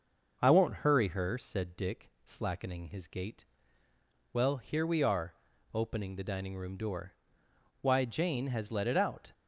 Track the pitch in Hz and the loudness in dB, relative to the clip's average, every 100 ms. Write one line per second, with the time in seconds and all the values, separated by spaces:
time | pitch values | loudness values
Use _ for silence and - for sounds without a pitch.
0 | _ _ _ _ 127 170 160 101 147 143 | _ _ _ _ 6 8 6 2 4 4
1 | 101 90 90 123 - 101 90 - 95 - | 4 0 -2 -2 -4 -4 -4 -2 -4 -4
2 | - _ - - 104 90 98 87 82 95 | -12 _ -16 -6 -4 -4 -6 -8 -8 -10
3 | 87 - 95 - - _ _ _ _ _ | -8 -6 -6 -8 -20 _ _ _ _ _
4 | _ _ _ 120 131 139 - 156 165 165 | _ _ _ 0 0 0 -4 -2 0 2
5 | 131 95 82 _ _ _ _ 110 113 110 | 4 2 -2 _ _ _ _ -4 -2 -2
6 | 98 95 95 95 95 95 92 95 107 90 | -4 -6 -4 -4 -4 -6 -6 -4 -4 -4
7 | 87 _ _ _ _ _ _ _ 135 131 | -8 _ _ _ _ _ _ _ 2 2
8 | 127 110 175 131 135 120 101 107 107 147 | 2 -2 -2 -2 -2 -4 -2 -2 0 2
9 | 190 92 - _ | 0 -4 -18 _